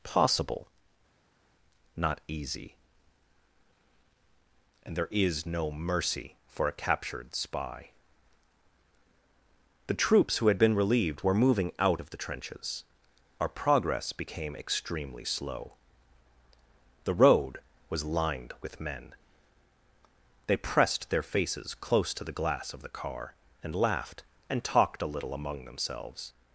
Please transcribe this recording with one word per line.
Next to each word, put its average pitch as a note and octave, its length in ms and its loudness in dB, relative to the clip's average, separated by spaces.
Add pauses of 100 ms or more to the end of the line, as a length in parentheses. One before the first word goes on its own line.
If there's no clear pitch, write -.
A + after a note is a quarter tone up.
Possible, - 640 2 (1300)
not D#2+ 320 0
easy. D2 480 -8 (2000)
And E2 100 -6
there E2+ 140 0
is F2 360 2
no E2 260 -2
mercy E2 640 -2 (140)
for D2+ 180 0
a D2 40 0
captured - 640 -4
spy. C2 560 -6 (2000)
The G2+ 80 0
troops - 420 4
who A2+ 100 4
had G2+ 100 6
been A2 180 6
relieved G2+ 460 2
were F#2+ 120 4
moving G#2 440 4
out F#2 240 2
of - 120 -10
the - 60 -10
trenches. - 680 -10 (560)
Our E2+ 100 0
progress F2 640 0
became D#2 420 -6
extremely C2 680 -6
slow. C2 520 -6 (1300)
The F#2 100 0
road E2+ 440 6 (300)
was D#2 160 -2
lined D2+ 560 -2
with - 200 -10
men. C2+ 340 -8 (1300)
They G2+ 100 4
pressed - 520 0
their D#2+ 140 0
faces - 500 -4
close - 400 0
to - 100 -8
the D2+ 100 -6
glass D#2 400 -4
of C#2 100 -14
the C#2 60 -12
car B1+ 460 -8 (280)
and D#2+ 120 -6
laughed G2 480 -2 (260)
and B2+ 140 -2
talked - 380 2
a F2 60 -2
little C#2 260 -4
among D2 320 -6
themselves. A#1 680 -10 (220)